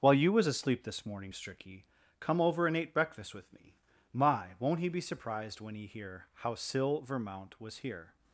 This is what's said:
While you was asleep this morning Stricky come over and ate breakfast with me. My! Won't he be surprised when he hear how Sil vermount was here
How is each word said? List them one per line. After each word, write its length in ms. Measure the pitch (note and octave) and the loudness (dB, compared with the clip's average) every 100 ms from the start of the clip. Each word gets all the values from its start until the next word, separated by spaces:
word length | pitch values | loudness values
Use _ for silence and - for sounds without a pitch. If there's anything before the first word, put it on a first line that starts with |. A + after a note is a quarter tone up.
While 140 | C3+ | 8
you 160 | C#3 E3 | 8 6
was 160 | A3 E3+ | 4 2
asleep 400 | C3 C#3 A#2+ - | 0 0 0 -4
this 200 | - A2 | -10 -8
morning 280 | G2+ G2 | -10 -10
Stricky 540 | - - F#2 F#2 F#2+ _ _ _ _ | -12 -14 -14 -18 -18 _ _ _ _
come 200 | - E3+ | 0 4
over 280 | E3+ E3 E3+ | 4 4 2
and 100 | E3 | 2
ate 160 | E3 | 0
breakfast 400 | D3+ D#3 - G2+ | 0 0 -2 -14
with 180 | G2+ - | -14 -16
me. 220 | - - _ _ _ _ | -20 -20 _ _ _ _
My! 360 | B2 C#3+ A#2+ F#2 F#2 | 4 4 4 -4 -4
Won't 200 | B2+ E3 | 0 0
he 100 | F3 | 0
be 120 | F3 | -4
surprised 580 | - E3+ A#2 G#2+ G#2+ - | -6 -8 -6 -6 -6 -10
when 140 | G#2+ | -10
he 140 | G#2+ G#2 | -10 -10
hear 400 | A2 G2+ F#2 - - | -12 -12 -12 -18 -6
how 180 | A#2 | -6
Sil 480 | A2+ - C3 C3+ D3+ | -4 -2 0 2 0
vermount 640 | B2 C3 G#2 F#2+ F#2+ - | -2 -4 -4 -8 -14 -14
was 160 | A2 - | -14 -10
here 380 | C3+ F#2 D#2 _ _ | -8 -8 -14 _ _